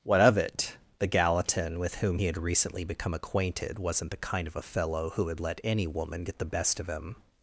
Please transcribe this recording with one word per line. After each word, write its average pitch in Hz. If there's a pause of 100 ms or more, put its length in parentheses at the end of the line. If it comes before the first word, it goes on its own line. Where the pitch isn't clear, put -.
What 98
of 113
it? - (200)
The 104
Gallatin 85
with 90
whom 92
he 95
had 82
recently 87
become 85
acquainted -
wasn't 85
the -
kind 90
of 82
a -
fellow 80
who 101
would 82
let 82
any 110
woman 80
get 92
the -
best -
of 87
him. 80 (260)